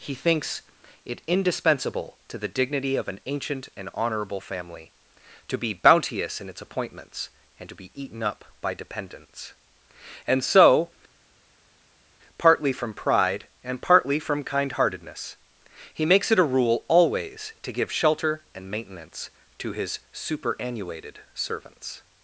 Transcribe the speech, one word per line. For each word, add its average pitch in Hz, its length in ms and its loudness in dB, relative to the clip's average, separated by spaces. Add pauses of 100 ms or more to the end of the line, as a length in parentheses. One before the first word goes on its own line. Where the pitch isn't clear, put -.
He 139 140 -6
thinks - 480 -2 (420)
it - 220 -6
indispensable 165 880 0 (100)
to 110 120 -8
the 104 80 -4
dignity 135 480 -2
of 117 120 -2
an 98 200 -8
ancient 135 500 -6
and 95 160 -10
honorable 107 480 -2
family, 87 520 -10 (540)
to 123 120 -4
be 110 160 -4
bounteous 127 680 4
in 95 80 -10
its 92 100 -14
appointments, - 720 -8 (300)
and 90 100 -12
to - 60 -12
be 92 180 -16
eaten 123 300 -8
up 107 200 -2 (180)
by 95 120 -2
dependents; 90 800 -10 (720)
and 131 180 2
so, 165 460 8 (1500)
partly 156 360 4
from 113 200 -6
pride, 101 540 0 (160)
and 127 180 -8
partly 156 380 4
from 147 240 -2
kind 139 300 -2
heartedness, 90 640 -2 (560)
he 156 120 -2
makes 185 280 4
it 190 60 6
a 151 120 4
rule 120 380 4
always 120 640 2 (100)
to - 80 -8
give 110 220 -2
shelter 156 500 0 (100)
and 95 160 -12
maintenance 98 600 -10 (260)
to 117 140 -6
his 95 300 -6 (100)
superannuated 107 1120 -6 (120)
servants. - 680 -10 (200)